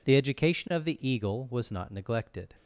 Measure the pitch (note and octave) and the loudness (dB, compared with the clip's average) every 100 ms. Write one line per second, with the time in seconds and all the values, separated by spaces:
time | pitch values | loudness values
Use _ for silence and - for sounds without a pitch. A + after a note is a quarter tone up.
0 | - C3+ C3+ C3+ D#3+ F3 - E3+ D#3 - | 6 6 4 2 2 2 -2 -2 -2 -4
1 | C3 B2 G2+ A2 C3 B2 A2+ G2 F2+ G2 | -2 0 0 -2 -4 -4 -4 -6 -6 -8
2 | F#2+ A2+ - F2+ - - | -4 -4 -4 -12 -14 -18